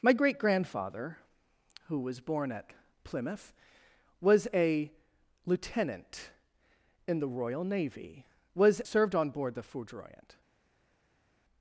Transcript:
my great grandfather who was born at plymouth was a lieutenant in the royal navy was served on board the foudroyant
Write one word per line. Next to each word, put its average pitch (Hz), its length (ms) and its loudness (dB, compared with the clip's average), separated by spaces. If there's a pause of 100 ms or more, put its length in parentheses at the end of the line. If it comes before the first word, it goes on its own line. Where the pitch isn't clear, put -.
my 247 100 6
great 277 260 2
grandfather 160 800 -2 (680)
who 156 120 -4
was 123 220 -6
born 147 320 -4
at - 200 -12 (300)
plymouth 165 500 -8 (680)
was 196 340 6
a 160 380 2 (520)
lieutenant 175 880 -4 (800)
in 170 100 0
the 143 80 -2
royal 127 380 -4
navy 135 600 -6 (300)
was 202 300 6
served 214 300 2
on 151 160 2
board 131 240 -4
the 117 80 -10
foudroyant - 720 -14 (1300)